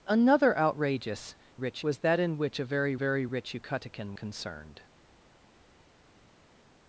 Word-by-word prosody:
Another 250 +5 +6
outrageous 140 -8 -1 0.2
rich 125 +2 -6
was 150 -3 0
that 165 +1 +3
in 170 -3 0
which 150 -2 -2
a 145 - -3
very 140 0 0
very 135 0 0
rich 125 -1 -5
Yucatecan 100 -2 -8
concerned. 100 -8 -11
135 Hz, 115 wpm, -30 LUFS, 120-155 Hz, 0.2 s, Another